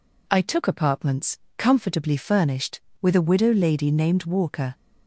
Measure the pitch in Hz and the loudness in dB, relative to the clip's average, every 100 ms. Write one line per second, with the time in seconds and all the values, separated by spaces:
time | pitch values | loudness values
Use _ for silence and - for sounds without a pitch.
0 | _ _ _ 190 185 330 - - 151 135 | _ _ _ 0 2 -2 -2 0 -2 0
1 | 143 135 - - - - 233 269 - 160 | -2 -4 -6 -12 -16 -2 2 2 0 -4
2 | 151 143 - 208 151 131 - - - - | -2 -4 0 0 2 -2 -8 -12 -20 -4
3 | 185 180 165 190 226 220 170 151 147 151 | 0 2 2 2 2 2 2 0 0 0
4 | 160 180 165 190 165 - 131 - _ _ | 2 0 -2 -4 -4 -4 -8 -8 _ _